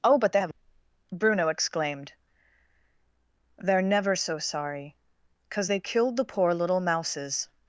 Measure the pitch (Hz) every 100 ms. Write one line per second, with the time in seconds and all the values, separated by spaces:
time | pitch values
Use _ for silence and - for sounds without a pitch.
0 | 226 277 208 202 180 - _ _ _ _
1 | _ 180 220 208 160 160 - 170 151 143
2 | 139 _ _ _ _ _ _ _ _ _
3 | _ _ _ _ _ _ 180 190 190 202
4 | 196 185 - 156 - 151 147 143 143 _
5 | _ _ _ _ _ - 190 202 - 233
6 | 247 240 254 - 175 170 175 185 180 165
7 | 165 151 139 - - _